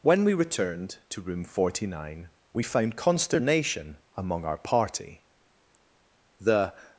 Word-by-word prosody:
When 175 +7 +7
we 205 0 +5
returned 95 - -1
to 105 - -6
Room 90 -1 -6
forty 95 +3 -1
nine 80 +1 -11 0.3
we 115 - +1
found 115 0 0
consternation 155 - +2 0.2
among 85 -4 -4
our 75 -1 -2
party. - - -1 1.1
The 105 -4 +3
95 Hz, 120 wpm, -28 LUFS, -, 1.1 s, When